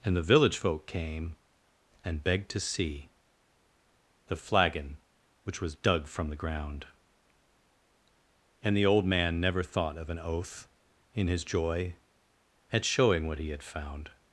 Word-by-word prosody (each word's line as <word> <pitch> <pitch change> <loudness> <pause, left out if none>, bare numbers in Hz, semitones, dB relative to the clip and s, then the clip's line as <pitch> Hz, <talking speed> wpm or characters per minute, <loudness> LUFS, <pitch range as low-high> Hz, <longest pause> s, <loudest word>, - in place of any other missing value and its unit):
And 95 -4 +1
the 85 - 0
village - - +7
folk 75 -1 -2
came 80 -1 -6 0.7
and 80 -4 -5
begged 95 +3 0
to 100 - -3
see 75 -7 -3 1.2
The - - -3
flagon 70 +1 +2 0.4
which - - -8
was 80 -3 -5
dug 80 -1 +2
from 80 0 -5
the 75 - -10
ground. 75 -3 -6 1.8
And 105 -1 +2
the 100 0 +5
old 100 0 +6
man 85 -2 +2
never 90 0 +2
thought 80 -3 -2
of 80 0 -10
an 85 - -5
oath, 85 +1 -7 0.5
in 95 -4 0
his 90 -1 0
joy 85 +2 -2 0.8
At - - +2
showing 80 -1 +4
what 80 0 -5
he 80 -1 -6
had 75 -1 -8
found. 75 +1 -10
80 Hz, 145 wpm, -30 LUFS, 75-90 Hz, 1.8 s, village